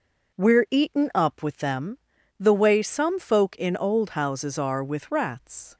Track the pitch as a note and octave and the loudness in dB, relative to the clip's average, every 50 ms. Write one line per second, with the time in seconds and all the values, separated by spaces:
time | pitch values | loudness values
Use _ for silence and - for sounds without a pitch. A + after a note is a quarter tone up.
0 | _ _ _ _ _ _ _ - F#3 A3+ A#3 A#3+ A#3 _ C4 C#4 D4+ - _ C#4+ | _ _ _ _ _ _ _ 2 4 6 6 6 4 _ 2 0 0 0 _ -2
1 | D4 - - F#3+ E3 D3+ _ - - D3+ - - - C#3 C3+ C3 C#3+ F#3+ A#3+ _ | -2 0 0 0 0 0 _ -4 -8 -8 -6 -4 -4 -4 -4 -4 -6 -10 -12 _
2 | _ _ _ _ _ _ _ _ F#3+ G#3+ G#3 G3 G#3+ G#3+ G#3 G#3+ G#3 - - - | _ _ _ _ _ _ _ _ 2 2 4 4 4 4 4 2 0 -4 -4 -2
3 | D4+ E4+ F#4+ F#4 - - A3+ G#3 G3 G3 - - F3+ F3+ F3+ - - G3 G#3+ A3+ | -2 -2 -2 -4 -2 0 2 2 2 0 -2 -6 -4 -4 -4 -2 -2 -2 0 -2
4 | A3 F3 - D3+ C#3+ C#3 C3+ C3 - D3 C3+ D#3+ C#3+ C3+ C3 C3+ C3+ C#3 D3 D3 | -2 -2 -4 -4 -2 -2 -4 -4 -6 -8 -6 -4 -4 -4 -4 -4 -4 -6 -6 -8
5 | - - D4 D#4 A3+ D3 A#2+ B2+ _ _ - - - - - | -6 -4 -4 -4 -4 -4 -8 -12 _ _ -20 -20 -20 -20 -20